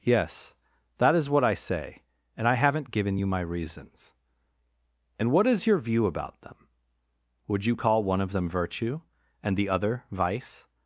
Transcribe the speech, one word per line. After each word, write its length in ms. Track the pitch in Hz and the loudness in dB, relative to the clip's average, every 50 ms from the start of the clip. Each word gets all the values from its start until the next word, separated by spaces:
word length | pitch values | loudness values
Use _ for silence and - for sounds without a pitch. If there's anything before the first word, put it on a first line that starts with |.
Yes, 540 | _ 123 120 107 82 - - - - - _ _ _ _ _ _ _ _ _ | _ 2 2 2 2 -2 -8 -14 -16 -16 _ _ _ _ _ _ _ _ _
that 160 | - 120 139 165 | 2 2 4 4
is 160 | 170 143 139 | 2 0 2
what 140 | 143 143 127 | 2 2 2
I 100 | 113 98 | 2 0
say, 480 | - - - 95 80 71 67 - - _ _ _ _ _ _ _ | -2 -4 -4 -4 -4 -6 -10 -14 -18 _ _ _ _ _ _ _
and 120 | - 113 | -2 0
I 80 | 117 127 | 0 2
haven't 340 | 117 135 143 139 156 135 - | 4 2 2 2 0 -6 -2
given 280 | - 110 98 101 98 | -2 -2 0 0 0
you 100 | 101 98 | 0 0
my 160 | 98 95 92 | 0 0 -2
reasons. 720 | 87 82 85 87 82 82 - - - - _ - - - _ _ _ _ _ _ _ _ _ _ _ _ _ _ _ _ _ _ _ _ _ - | -2 -4 -4 -4 -6 -6 -10 -14 -18 -20 _ -20 -20 -20 _ _ _ _ _ _ _ _ _ _ _ _ _ _ _ _ _ _ _ _ _ -2
And 120 | 107 117 | 0 2
what 160 | 131 180 208 | 4 4 4
is 200 | 254 247 185 - | 4 2 2 4
your 120 | 226 208 160 | 2 2 2
view 280 | 110 113 113 113 110 | 2 0 2 2 2
about 360 | 92 78 80 71 69 _ _ | 2 0 -2 -8 -8 _ _
them? 260 | - - - _ _ _ _ _ _ _ _ _ _ _ _ _ _ _ _ _ _ - | -20 -20 -20 _ _ _ _ _ _ _ _ _ _ _ _ _ _ _ _ _ _ -2
Would 180 | 104 101 98 | -2 0 2
you 80 | 113 120 | 0 0
call 280 | 117 - 113 110 110 104 | 2 2 2 2 2 2
one 180 | 95 92 95 | 2 2 2
of 100 | 98 92 | 0 0
them 160 | 101 95 90 | 0 -2 -2
virtue 540 | 87 87 90 87 85 - - 113 117 139 165 _ _ _ _ _ _ _ _ | 0 0 -2 -2 -2 -4 -4 -4 -4 -4 -6 _ _ _ _ _ _ _ _
and 160 | - 104 98 | -2 -2 0
the 120 | 95 101 95 | 0 0 0
other 360 | 95 90 101 104 123 123 - _ | 0 0 0 -2 -2 -4 -8 _
vice? 560 | 101 90 90 87 98 127 - - - - - _ _ _ _ | -4 -2 -2 -2 -2 -6 -8 -12 -18 -18 -20 _ _ _ _